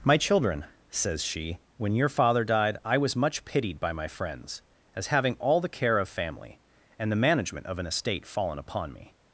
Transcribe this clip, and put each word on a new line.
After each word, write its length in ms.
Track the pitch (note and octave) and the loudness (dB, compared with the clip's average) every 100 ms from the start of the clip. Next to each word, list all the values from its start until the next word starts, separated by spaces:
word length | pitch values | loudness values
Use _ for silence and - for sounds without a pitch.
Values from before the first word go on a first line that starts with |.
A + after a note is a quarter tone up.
My 140 | C#3 D#3 | 4 4
children, 480 | - G3+ A2+ D2+ - _ _ | 4 4 4 0 -8 _ _
says 340 | - G#2 D#2 | -4 -2 -2
she, 360 | - E2 D#2+ E2+ _ - | -4 -6 -6 -8 _ -6
when 160 | G#2+ | 0
your 160 | A2 C#3+ | 2 2
father 340 | - A#2+ A#2+ | 4 4 4
died, 360 | A2 A2 G#2+ G#2+ | 4 2 2 -2
I 140 | A2+ C3+ | 0 2
was 180 | C#3 | 2
much 300 | B2 D3 - | 2 0 -2
pitied 340 | - C#3+ A2 D2+ | -2 -2 -2 -4
by 140 | E2+ | -4
my 140 | D#2+ D#2 | -4 -6
friends, 560 | - F2+ C2 - - _ _ _ | -6 -6 -6 -12 -14 _ _ _
as 120 | - F#2+ | -10 0
having 280 | C#3+ C3 | 0 0
all 260 | - B2+ E3 | 0 2 2
the 80 | F3 | 0
care 300 | - B2 G#2+ | 0 2 2
of 100 | F#2 | 2
family, 500 | - E2+ C#2 A1+ - _ _ _ - | -4 -6 -6 -14 -20 _ _ _ -6
and 140 | A2 | 0
the 60 | G#2+ | 2
management 480 | C3+ D#3+ F2+ D2 - | 4 2 0 -8 -6
of 120 | F2+ | -6
an 60 | E2+ | -4
estate 400 | - - F#2+ - | -4 -4 -6 -6
fallen 320 | - F#2 D2 | -4 -4 -6
upon 360 | C#2 G#2 D#2+ | -6 -6 -6
me. 200 | A1 - _ _ | -10 -20 _ _